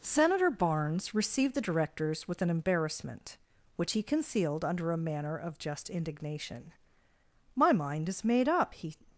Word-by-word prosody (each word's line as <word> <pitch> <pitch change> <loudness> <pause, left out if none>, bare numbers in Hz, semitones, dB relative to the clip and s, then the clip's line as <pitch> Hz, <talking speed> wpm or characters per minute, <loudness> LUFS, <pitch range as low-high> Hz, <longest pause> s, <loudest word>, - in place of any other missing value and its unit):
Senator 360 +5 +5
Barnes 170 - 0
received 220 +6 +2
the 280 - 0
directors 155 - -1
with 175 +1 -6
an 185 - +2
embarrassment 165 -2 -2 0.4
which 170 - -1
he 220 - +1
concealed 210 - -1
under 170 -1 -1
a 165 - -1
manner 155 -1 -3
of 170 -3 -9
just 150 +7 -7
indignation. 155 - -7 0.8
"My 310 +6 +7
mind 155 - 0
is 190 +2 -5
made 245 +5 +4
up," 340 +1 +3
he 160 -2 -10
170 Hz, 150 wpm, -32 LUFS, 155-220 Hz, 0.8 s, My